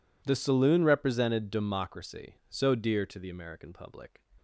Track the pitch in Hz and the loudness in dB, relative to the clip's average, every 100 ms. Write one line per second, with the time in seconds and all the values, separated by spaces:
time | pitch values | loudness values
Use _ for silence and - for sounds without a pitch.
0 | _ _ - 135 - 131 135 170 160 143 | _ _ -4 -2 2 4 6 6 6 4
1 | 135 120 117 113 104 107 104 98 95 92 | 2 0 0 0 -2 -2 -2 -2 -6 -10
2 | - 87 - _ _ - 135 123 110 107 | -14 -14 -16 _ _ -2 0 2 0 0
3 | 95 101 92 87 85 80 78 87 - - | -2 -8 -10 -10 -12 -14 -16 -16 -16 -16
4 | 62 _ _ - | -18 _ _ -20